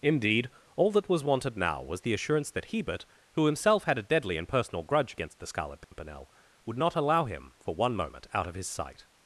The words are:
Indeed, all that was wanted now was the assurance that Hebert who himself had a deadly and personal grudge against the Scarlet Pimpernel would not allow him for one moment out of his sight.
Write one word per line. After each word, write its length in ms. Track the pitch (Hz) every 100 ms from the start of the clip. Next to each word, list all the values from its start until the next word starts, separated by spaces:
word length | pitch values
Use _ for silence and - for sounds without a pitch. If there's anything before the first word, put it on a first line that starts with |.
Indeed, 480 | 147 156 107 110 120 - _
all 160 | - 190
that 180 | 208 196
was 140 | 175
wanted 340 | 143 135 139 107
now 240 | 87 69
was 180 | 65 87
the 120 | 120
assurance 380 | 104 - 151 147
that 200 | 95 -
Hebert 340 | 226 160 85 - _ _
who 120 | -
himself 380 | 151 147 214 214
had 140 | - 127
a 60 |
deadly 340 | 104 160 104 82
and 100 | 87
personal 360 | 131 113 87
grudge 300 | 80 147 -
against 260 | - 80 -
the 80 | 82
Scarlet 340 | - 73 71
Pimpernel 500 | - - 76 73 67 _ _ _
would 120 | - 117
not 180 | 165
allow 300 | 170 143 165
him 280 | 131 76 65 _
for 160 | -
one 200 | 82 120
moment 320 | 107 78 67 -
out 140 | 104 87
of 80 |
his 120 | 87 90
sight. 380 | - 71 - - _